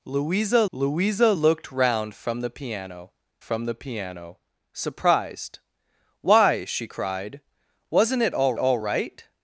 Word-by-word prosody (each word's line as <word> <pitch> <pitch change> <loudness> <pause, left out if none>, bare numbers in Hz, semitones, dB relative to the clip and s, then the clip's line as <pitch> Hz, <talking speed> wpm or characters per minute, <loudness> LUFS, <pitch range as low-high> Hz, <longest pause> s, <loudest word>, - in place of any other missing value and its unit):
Louisa 195 - +2
louisa 190 - +2
looked 155 -4 +1
round 115 -5 +1
from 120 0 -5
the 120 -1 -4
piano 95 -9 -9 0.3
from 115 0 -5
the 120 -1 -3
piano, 90 -9 -9 0.3
surprised. - - -1 0.6
"Why," - - +5
she - - -4
cried, 95 +8 -6 0.5
"wasn't 240 +3 +3
it 220 - +2
all 135 -2 +2
all 130 -1 +2
right?" 105 -1 -4
130 Hz, 120 wpm, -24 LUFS, 110-160 Hz, 0.6 s, Why